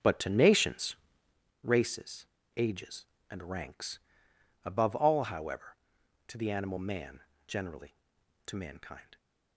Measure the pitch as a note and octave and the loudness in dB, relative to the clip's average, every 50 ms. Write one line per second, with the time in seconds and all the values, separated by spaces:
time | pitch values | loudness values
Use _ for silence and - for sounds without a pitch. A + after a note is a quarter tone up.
0 | - A2 - - - F#2 G2 A2 C#3+ G3 G#3+ - - D#2 B1 - - - - _ | 6 4 4 4 -2 0 4 8 8 8 8 6 2 0 -2 -6 -8 -10 -10 _
1 | _ _ _ _ _ _ _ _ _ _ _ _ - A#2+ A#2+ A#2+ A2+ - - - | _ _ _ _ _ _ _ _ _ _ _ _ 0 4 4 4 4 2 -4 -10
2 | - - - - - _ _ _ _ _ _ - A#2 A2+ G2 F2+ - - - - | -12 -14 -16 -16 -18 _ _ _ _ _ _ -2 -2 -2 -2 -6 -12 -14 -16 -18
3 | - _ _ _ _ _ G#2 F#2 F2+ E2+ F#2+ F2+ D#2 - - _ - - - - | -18 _ _ _ _ _ -12 -12 -8 -8 -6 -8 -8 -10 -12 _ -10 -10 -10 -12
4 | _ _ _ _ _ _ _ _ _ _ _ _ _ - G2 A2+ A2+ G#2+ - - | _ _ _ _ _ _ _ _ _ _ _ _ _ -4 2 2 2 2 2 4
5 | D3 D3+ D#3 D3 B2 G#2+ F#2+ D#2+ D#2 D2+ C2 - - - - _ _ _ _ _ | 4 4 4 4 0 -2 -4 -6 -6 -6 -8 -8 -10 -18 -20 _ _ _ _ _
6 | _ _ _ _ _ - - A2+ A2+ G#2+ G2+ G2+ G2 G2 F#2 F#2 F#2 G2+ G2+ F2 | _ _ _ _ _ -16 -8 -4 -2 -2 0 0 -2 -4 -4 -4 -4 -4 -4 -4
7 | C#2+ C2+ C2 - - _ _ _ _ - - G#2 F#2+ F2 D#2 C#2+ D2 - _ _ | -6 -10 -16 -20 -20 _ _ _ _ -6 -6 -4 -4 -4 -8 -12 -14 -18 _ _
8 | _ _ _ _ _ _ _ _ _ - - G2+ F2+ D2 C2+ - - - D2+ - | _ _ _ _ _ _ _ _ _ -10 -8 -8 -8 -8 -12 -16 -16 -16 -16 -16
9 | - _ - _ _ _ _ _ _ _ _ | -16 _ -20 _ _ _ _ _ _ _ _